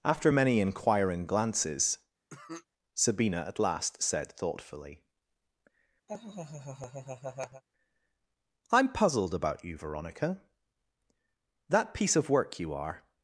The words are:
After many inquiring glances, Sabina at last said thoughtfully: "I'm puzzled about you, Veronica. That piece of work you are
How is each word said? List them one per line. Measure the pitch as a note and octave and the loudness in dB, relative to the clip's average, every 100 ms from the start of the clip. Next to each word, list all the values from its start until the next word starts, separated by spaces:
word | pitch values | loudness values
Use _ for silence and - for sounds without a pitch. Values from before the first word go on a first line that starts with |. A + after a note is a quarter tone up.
After | D3+ D3+ D#3 | 0 4 4
many | C#3+ C3 A#2 | 6 6 6
inquiring | G2 - - G#2 F#2+ F2 F2 | 2 2 2 4 4 0 0
glances, | G2+ A2+ G2+ D#2+ C#2 - - _ _ _ - - E3 _ _ _ | 0 2 -2 -4 -2 -2 -4 _ _ _ -20 -14 -16 _ _ _
Sabina | - - - A2 E2+ E2 | -2 0 2 0 0 -4
at | - | 0
last | G2+ D#2+ - - | 0 0 -6 -4
said | - D#2 C#2 | -4 -2 -6
thoughtfully: | - F2 - - D2 C#2+ D2 _ _ _ _ _ _ _ _ _ _ _ G#3+ A#3 G3 D3+ D3+ C3+ B2+ B2 C3+ C3 B2 C3+ B2+ C3 C3+ _ _ _ _ _ _ _ _ _ _ _ | -6 -6 -6 -12 -14 -14 -18 _ _ _ _ _ _ _ _ _ _ _ -16 -14 -14 -14 -14 -14 -14 -14 -14 -14 -12 -12 -10 -12 -14 _ _ _ _ _ _ _ _ _ _ _
"I'm | A#3 C4+ | 4 4
puzzled | C4 G3+ C3 F#2 | 2 2 2 0
about | E2+ D2+ - - | 0 -2 -2 -8
you, | |
Veronica. | D#2 D#2 D#2 D#2+ - D#3 F#3+ _ _ _ _ _ _ _ _ _ _ _ _ _ | -10 -8 -8 -8 -4 -4 -4 _ _ _ _ _ _ _ _ _ _ _ _ _
That | F3 - - | 2 2 -2
piece | G3+ E3 | 2 2
of | C3+ | 4
work | C3+ - - | 2 2 -6
you | E2 | -6
are | C#2+ D2+ - _ _ | -4 -6 -8 _ _